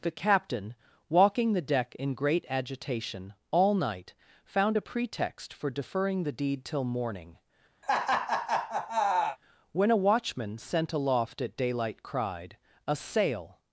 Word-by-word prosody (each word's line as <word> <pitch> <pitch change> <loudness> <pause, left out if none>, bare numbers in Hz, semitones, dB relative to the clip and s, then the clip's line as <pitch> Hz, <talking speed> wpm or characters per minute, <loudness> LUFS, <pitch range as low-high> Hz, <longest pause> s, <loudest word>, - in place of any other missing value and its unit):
The 170 - -1
captain, 155 - +1 0.4
walking 200 +7 +6
the 185 - +2
deck 130 -5 0
in 135 +1 -2
great 145 +6 +1
agitation 125 -7 -4 0.2
all 190 +5 +5
night, 135 - -2 0.3
found 205 +2 +2
a 215 - +3
pretext 240 +2 -4
for 145 - -4
deferring 190 +8 -1
the 145 -3 -3
deed 140 -2 -3
till 140 -1 -2
morning, 115 -9 -5 2.3
when 200 +7 +4
a 215 -4 +4
watchman 195 - +1
sent 160 +7 -2
aloft 130 -6 0
at - - -6
daylight 120 -4 -2
cried, - - -5 0.3
"A - - +2
sail!" - - -1
140 Hz, 125 wpm, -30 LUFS, 125-190 Hz, 2.3 s, walking